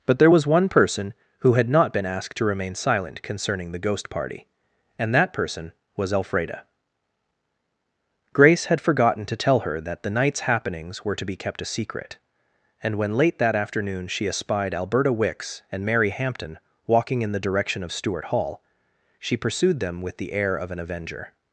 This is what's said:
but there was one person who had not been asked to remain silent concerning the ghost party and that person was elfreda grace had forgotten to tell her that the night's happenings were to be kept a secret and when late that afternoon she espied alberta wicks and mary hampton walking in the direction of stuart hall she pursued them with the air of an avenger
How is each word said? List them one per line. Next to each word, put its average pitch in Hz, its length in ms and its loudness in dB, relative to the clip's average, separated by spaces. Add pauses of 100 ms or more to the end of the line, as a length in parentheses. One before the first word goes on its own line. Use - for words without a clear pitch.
but 127 140 4
there 160 120 10
was 160 180 6
one 175 220 4
person 101 440 4 (260)
who 127 140 6
had 117 160 2
not 143 240 4
been 98 120 0
asked 92 320 -6
to 113 80 0
remain 95 300 -2
silent 95 460 -2
concerning 95 500 -4
the 87 80 -6
ghost 101 300 -2
party - 380 -6 (500)
and 113 160 -2
that 165 200 2
person 82 400 -4 (220)
was 98 180 -2
elfreda 92 520 -2 (1700)
grace 160 340 8
had 165 160 0
forgotten 117 440 2
to 110 120 -4
tell 131 240 2
her 80 200 -4
that 85 220 -8
the 107 60 -4
night's 127 320 -2
happenings 90 600 -4
were 101 120 -2
to 92 100 -6
be 95 100 -6
kept - 260 -8
a 87 40 -6
secret - 520 -8 (640)
and 110 140 -2
when 104 220 0
late 165 220 2
that 113 180 2
afternoon 98 500 -4
she - 180 -4
espied 98 480 -2
alberta 101 380 0
wicks 107 580 -4
and 98 160 -6
mary 110 260 2
hampton 90 460 -6 (300)
walking 117 340 2
in 107 120 -2
the 101 60 -2
direction 98 440 -2
of 85 80 -8
stuart 87 340 -4
hall 82 360 -4 (580)
she - 160 -2
pursued 143 460 0
them 87 200 -4
with 90 160 -8
the 92 140 -8
air 98 240 0
of 90 160 -6
an 87 80 -6
avenger 85 540 -10 (200)